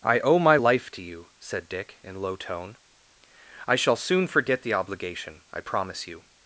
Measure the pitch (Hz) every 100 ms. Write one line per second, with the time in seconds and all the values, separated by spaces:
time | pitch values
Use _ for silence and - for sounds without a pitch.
0 | - 117 131 175 165 151 120 127 - -
1 | 87 85 85 _ - 98 87 92 98 -
2 | - 95 95 95 - 87 92 117 _ _
3 | _ _ _ - - - - 127 - 117
4 | - 185 185 156 135 127 120 101 95 95
5 | 90 87 - 78 _ 85 - 107 95 87
6 | - 82 _ _